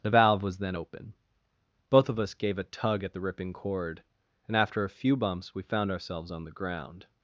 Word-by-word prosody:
The 105 - -2
valve 105 -3 +8
was 95 -2 -3
then 95 -2 -3
open, 85 -2 -10 0.8
both 135 +1 +8
of 115 -4 -2
us 105 -3 -1
gave 100 -2 -2
a 95 - -3
tug 105 +1 -1
at 95 -2 -6
the 90 - -8
ripping 95 -1 -5
cord, 90 -4 -5 0.4
and 110 - 0
after 110 -1 +3
a 100 - -1
few 130 +7 +2
bumps 95 -7 -3
we 95 - -6
found 105 0 0
ourselves 90 -1 -6
on 80 -1 -8
the 80 - -12
ground. 85 -5 -7
95 Hz, 215 wpm, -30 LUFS, 90-105 Hz, 0.8 s, valve